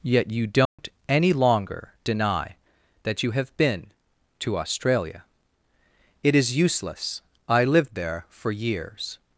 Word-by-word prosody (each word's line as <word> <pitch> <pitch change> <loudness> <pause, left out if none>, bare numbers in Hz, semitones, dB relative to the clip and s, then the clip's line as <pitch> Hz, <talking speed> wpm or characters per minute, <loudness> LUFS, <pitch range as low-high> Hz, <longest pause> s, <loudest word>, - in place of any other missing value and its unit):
"Yet 125 -3 +2
you 115 0 -1
don't 130 +5 +1 0.2
any 155 +7 +5
longer 120 - +1
deny 105 -3 -1 0.5
that 110 -3 -2
you 125 - 0
have 135 +2 -3
been 130 - +1 0.5
to - - -3
Australia?" 130 -2 -1 1.0
"It 145 0 +5
is 125 -3 +4
useless. 170 +2 0 0.3
I 120 +1 +5
lived 140 - +3
there 85 -1 -5
for 110 - -5
years." 105 -4 -5
120 Hz, 130 wpm, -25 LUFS, 110-135 Hz, 1.0 s, any